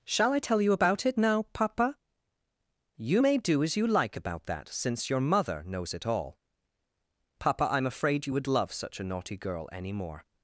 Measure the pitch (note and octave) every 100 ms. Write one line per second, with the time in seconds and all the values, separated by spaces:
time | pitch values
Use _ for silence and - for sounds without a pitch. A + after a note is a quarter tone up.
0 | - - A3+ C#4+ - A3 G3+ F#3+ F3+ G3+
1 | C4 B3+ A3 G#3+ G#3+ - A3 - B3 -
2 | _ _ _ _ _ _ _ _ _ -
3 | A#2 G3 C#4 C#4+ F3 D3 D#3 G#3 A3+ G#3
4 | A#2 - F#2 E2+ - D#2+ - - C3 A#2
5 | - C3 C3+ G3+ E3 D#2 E2 F#2 F2 E2+
6 | A2+ A2 C2+ - _ _ _ _ _ _
7 | _ _ _ _ D3+ - C#3+ C3+ C3 -
8 | D3+ D3 C#3+ C3+ C3+ C3 F#2+ - - -
9 | F#2+ F#2 - G2 G2 E2+ D#2+ F#2 F#2+ G2+
10 | F2 D2+ _ _